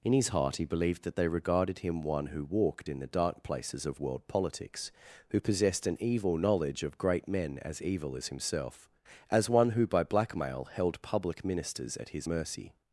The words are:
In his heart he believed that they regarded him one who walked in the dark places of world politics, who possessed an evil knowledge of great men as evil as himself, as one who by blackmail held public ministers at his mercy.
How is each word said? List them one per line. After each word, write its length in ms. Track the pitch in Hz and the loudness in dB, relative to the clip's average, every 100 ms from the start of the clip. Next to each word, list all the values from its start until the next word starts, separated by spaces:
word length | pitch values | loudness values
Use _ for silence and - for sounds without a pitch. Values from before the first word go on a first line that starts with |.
In 100 | - | 4
his 160 | 135 113 | 4 4
heart 260 | 90 69 | 2 2
he 100 | - | 0
believed 380 | 80 85 85 87 | -2 0 0 0
that 120 | 87 | -4
they 120 | 87 85 | 0 2
regarded 520 | 82 - 87 92 92 | 2 2 2 2 0
him 220 | 90 82 | -2 -2
one 260 | 76 76 71 | 0 -2 -2
who 160 | 76 | -6
walked 460 | 71 101 90 - - | -2 2 2 0 -8
in 120 | 69 | -6
the 80 | 67 | -4
dark 360 | 90 87 - | 0 0 0
places 420 | - 67 - 69 | -6 -6 -4 -6
of 140 | 73 69 | -6 -4
world 280 | 69 64 - | -4 -4 -2
politics, 640 | 98 90 - - - - - - - _ | -2 -2 -4 -12 -10 -12 -14 -20 -20 _
who 100 | 104 | -2
possessed 440 | - 95 101 92 98 | 0 4 2 2 -2
an 100 | 85 | -2
evil 380 | 117 120 98 82 | 0 0 2 2
knowledge 460 | 98 98 73 69 | 4 4 0 -2
of 140 | 76 - | -6 0
great 300 | 92 90 - | 0 2 0
men 320 | 98 78 67 | -2 -2 -6
as 220 | - 78 | -8 -6
evil 340 | 80 95 73 | -4 -2 -4
as 140 | 64 - | -6 -8
himself, 600 | 67 - 82 62 - - _ - - _ | -6 -4 -4 -4 -10 -20 _ -20 -20 _
as 200 | 110 107 | 2 6
one 220 | 120 120 | 6 6
who 140 | 113 | 4
by 180 | 113 90 | 4 2
blackmail 600 | 82 101 113 - 67 65 | 4 2 2 -2 -4 -6
held 360 | 65 - 90 - | -8 0 0 0
public 420 | - 107 90 80 | -2 -2 -2 -4
ministers 540 | 95 90 78 - 60 - | -2 -2 -4 -8 -8 -8
at 120 | 58 | -8
his 200 | 76 | -6
mercy. 500 | 80 82 76 - 87 _ _ | -2 -2 -4 -10 -12 _ _